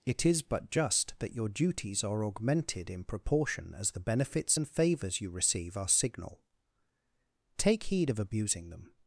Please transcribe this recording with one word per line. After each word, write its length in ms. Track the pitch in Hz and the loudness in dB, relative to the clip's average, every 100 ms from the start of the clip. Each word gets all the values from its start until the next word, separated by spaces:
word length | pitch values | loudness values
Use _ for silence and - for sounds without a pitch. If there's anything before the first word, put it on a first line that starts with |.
It 200 | - 117 | -2 2
is 160 | 170 170 | 4 4
but 300 | - - - | 0 -4 0
just 480 | 160 151 - - - | 0 2 0 0 -4
that 140 | 110 | -6
your 140 | 117 110 | -2 -4
duties 560 | 101 175 - 101 98 | 2 2 2 -4 -4
are 220 | 104 107 | 0 0
augmented 640 | 107 101 113 160 151 95 87 | -2 0 2 2 0 -6 -6
in 140 | 92 | -8
proportion 720 | 87 104 - 147 147 - 85 | -6 -6 2 2 2 -4 -8
as 160 | 92 98 | -4 -4
the 80 | - | -2
benefits 580 | 101 117 139 160 - | 0 2 2 0 2
and 140 | - 151 | 0 2
favours 520 | - 165 165 95 - | 2 4 2 -2 -4
you 100 | 98 | -6
receive 460 | 90 - 95 87 101 | 0 0 0 -4 -4
are 120 | 95 | 2
signal. 540 | - 127 - - - _ _ _ _ _ _ _ _ _ _ _ - | 2 2 -4 -12 -14 _ _ _ _ _ _ _ _ _ _ _ 0
Take 280 | 202 220 | 2 2
heed 240 | - 190 151 | 2 2 2
of 120 | 110 | 0
abusing 500 | 98 110 104 90 85 | -2 -2 -2 -4 -6
them. 240 | 82 107 _ | -14 -16 _